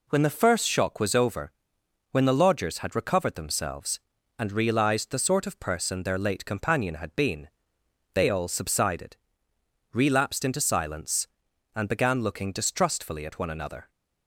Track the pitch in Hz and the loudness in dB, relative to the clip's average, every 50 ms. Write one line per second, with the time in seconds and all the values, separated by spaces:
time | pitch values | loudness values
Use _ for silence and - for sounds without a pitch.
0 | _ _ - 143 151 147 - - - 233 233 214 - - - - 104 - _ - | _ _ 2 4 4 2 2 4 6 6 6 6 2 0 2 2 2 2 _ -2
1 | 107 95 - 123 123 117 - 82 73 - _ _ _ _ _ _ _ _ _ _ | -2 2 4 4 4 2 0 -6 -10 -10 _ _ _ _ _ _ _ _ _ _
2 | _ _ - 135 135 131 131 135 175 190 175 - 98 80 - - - 92 - 113 | _ _ 2 4 4 4 6 6 4 4 4 2 -2 -4 -4 -4 -8 -4 -4 -4
3 | - - - 185 170 120 - - 78 73 - - - 71 67 71 - - - - | -2 0 0 0 0 0 -4 -6 -8 -6 -6 -4 -4 -6 -8 -8 -6 -8 -8 -8
4 | _ _ _ _ _ _ _ - 117 101 101 110 113 113 110 113 107 107 107 110 | _ _ _ _ _ _ _ -6 -6 -2 0 0 2 2 2 4 4 4 2 0
5 | - _ - 131 - - 185 190 - 202 - _ - - 90 87 - - 95 92 | -2 _ -4 -2 0 2 2 2 0 -4 -12 _ -4 -4 -2 -2 -2 -4 -4 -4
6 | 90 95 92 95 101 104 95 - - - 104 98 - - 165 147 107 90 82 78 | -2 -2 -2 0 0 -2 -2 -4 -4 -6 -6 -4 0 0 0 2 0 -2 -4 -6
7 | 85 80 _ - 147 120 82 73 73 - _ _ _ _ _ _ _ _ _ _ | -10 -6 _ 0 0 0 -2 -6 -12 -20 _ _ _ _ _ _ _ _ _ _
8 | _ _ _ 95 90 127 101 92 87 87 - - 92 - - - 110 98 87 82 | _ _ _ 2 2 2 2 0 -2 -4 -4 -6 -4 -2 0 2 2 0 0 -4
9 | - - - _ _ _ _ _ _ _ _ _ _ _ _ _ _ _ - 110 | -8 -16 -20 _ _ _ _ _ _ _ _ _ _ _ _ _ _ _ 0 2
10 | 135 147 131 135 139 - - - - 131 127 147 - - - 87 80 76 76 78 | 2 4 4 2 2 0 -4 -2 -2 -2 -2 0 -2 0 0 0 -2 -2 -8 -10
11 | - - - - - _ _ _ _ _ _ _ _ _ _ 110 107 98 117 101 | -6 -4 -4 -4 -4 _ _ _ _ _ _ _ _ _ _ -4 -2 -2 0 0
12 | 127 127 131 127 113 104 - - 98 98 92 - - - _ - 190 156 - - | 0 0 0 0 -2 -2 -4 -4 -8 -6 -4 -4 -4 -4 _ 0 0 0 0 -6
13 | - - 85 76 76 78 - - 90 80 78 80 76 73 - - - _ _ _ | -6 -8 -8 -8 -8 -10 -6 -6 -6 -6 -4 -8 -8 -10 -10 -14 -16 _ _ _
14 | _ _ _ _ _ | _ _ _ _ _